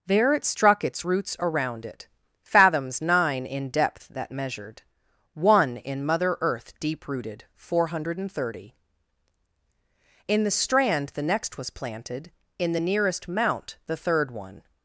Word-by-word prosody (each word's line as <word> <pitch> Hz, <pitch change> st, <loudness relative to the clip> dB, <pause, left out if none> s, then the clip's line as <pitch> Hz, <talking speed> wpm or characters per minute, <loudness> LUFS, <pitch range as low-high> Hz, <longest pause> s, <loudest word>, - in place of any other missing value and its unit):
There 220 Hz, +8 st, +4 dB
it 295 Hz, -, 0 dB
struck 205 Hz, 0 st, +5 dB
its -, -, -4 dB
roots 185 Hz, +3 st, -1 dB
around 135 Hz, -9 st, -2 dB
it, -, -, -13 dB, 0.3 s
Fathoms 155 Hz, -, +5 dB
nine 160 Hz, -6 st, +2 dB
in 135 Hz, 0 st, -6 dB
depth 150 Hz, +4 st, -1 dB
that 130 Hz, -, -8 dB
measured, 125 Hz, -6 st, -8 dB, 0.5 s
One 170 Hz, -, +4 dB
in 135 Hz, +2 st, -7 dB
Mother 175 Hz, +3 st, +1 dB
Earth 165 Hz, -, -3 dB
deep 155 Hz, 0 st, -5 dB
rooted, 120 Hz, -4 st, -8 dB
four 170 Hz, -1 st, -1 dB
hundred 170 Hz, +4 st, -5 dB
thirty 115 Hz, -, -7 dB, 1.5 s
In 210 Hz, +1 st, +2 dB
the 205 Hz, -, 0 dB
strand 215 Hz, -, +2 dB
the 145 Hz, -, -7 dB
next 195 Hz, +4 st, -2 dB
was 130 Hz, -, -7 dB
planted, 125 Hz, +5 st, -9 dB, 0.3 s
In 170 Hz, -1 st, 0 dB
the 165 Hz, -, 0 dB
nearest 185 Hz, +1 st, 0 dB
mount 215 Hz, +6 st, -2 dB
the 160 Hz, -, -4 dB
third 155 Hz, -5 st, 0 dB
one. 100 Hz, -4 st, -13 dB
160 Hz, 145 wpm, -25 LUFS, 135-185 Hz, 1.5 s, struck